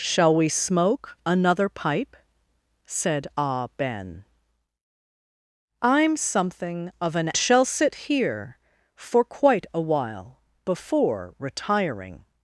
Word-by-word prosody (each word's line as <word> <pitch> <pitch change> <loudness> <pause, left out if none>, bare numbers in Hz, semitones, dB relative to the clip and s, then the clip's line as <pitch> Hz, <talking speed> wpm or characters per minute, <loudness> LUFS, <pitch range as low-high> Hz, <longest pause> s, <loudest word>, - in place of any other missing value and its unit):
"Shall 165 -3 +4
we 160 0 +3
smoke 185 - +1
another 180 +3 +3
pipe?" 190 - -4 0.7
said 150 -6 -2
Ah 130 -4 -2
Ben. 100 - -7 1.6
"I'm 300 +6 +4
something 180 - -3
of 170 0 -2
an 160 -1 -1
shall 250 +1 +6
sit 295 +2 -1
here 280 -5 -2 0.4
for 240 0 +1
quite 260 - +3
a 165 - -1
while 130 - -4 0.2
before 180 - -2
retiring." 135 - -3
175 Hz, 100 wpm, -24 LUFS, 140-220 Hz, 1.6 s, shall